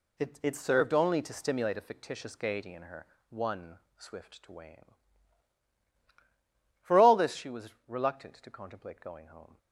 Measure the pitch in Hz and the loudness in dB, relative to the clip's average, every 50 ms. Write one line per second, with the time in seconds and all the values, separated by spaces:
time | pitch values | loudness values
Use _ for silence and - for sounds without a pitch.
0 | _ _ _ _ 147 135 - - - 143 139 - - - 131 131 - 117 - 151 | _ _ _ _ -6 -6 -6 -4 -4 -4 -4 -2 0 4 4 4 4 4 4 4
1 | 165 180 175 156 143 - - - - - 135 127 117 107 98 101 - - - - | 4 4 2 0 -2 -4 -12 -6 -4 -2 0 0 0 -2 -2 -4 -8 -12 -16 -16
2 | - - 131 - - 110 - _ - 110 104 101 98 95 87 82 85 85 90 80 | -10 -12 -12 -10 -10 -14 -10 _ -4 -4 -4 -4 -6 -10 -16 -16 -16 -14 -16 -16
3 | - _ _ _ _ _ 117 110 113 110 104 95 87 82 82 95 _ _ _ _ | -16 _ _ _ _ _ -8 -4 -4 -4 -4 -6 -10 -16 -20 -20 _ _ _ _
4 | - - - 92 - _ - - - - 90 85 80 80 82 - - _ _ _ | -18 -16 -16 -16 -16 _ -20 -20 -20 -20 -18 -18 -18 -20 -20 -20 -20 _ _ _
5 | _ _ _ _ _ _ _ _ _ _ _ _ _ _ _ _ _ _ _ _ | _ _ _ _ _ _ _ _ _ _ _ _ _ _ _ _ _ _ _ _
6 | _ _ _ _ _ _ _ _ _ _ _ _ _ _ _ _ _ - 175 185 | _ _ _ _ _ _ _ _ _ _ _ _ _ _ _ _ _ 6 8 10
7 | 220 240 226 196 170 - - - - 139 123 117 107 - - _ _ - 117 127 | 10 10 8 8 4 0 -2 -8 -10 -10 -10 -10 -12 -14 -18 _ _ -10 -4 -2
8 | 131 135 135 - - 98 - - - - - - 101 92 107 95 - 98 85 _ | -2 -2 -2 -4 -18 -20 -20 -20 -20 -20 -16 -16 -14 -16 -16 -14 -14 -16 -16 _
9 | - 90 85 78 80 80 80 82 80 80 82 _ _ _ | -14 -14 -14 -14 -18 -20 -20 -20 -20 -20 -20 _ _ _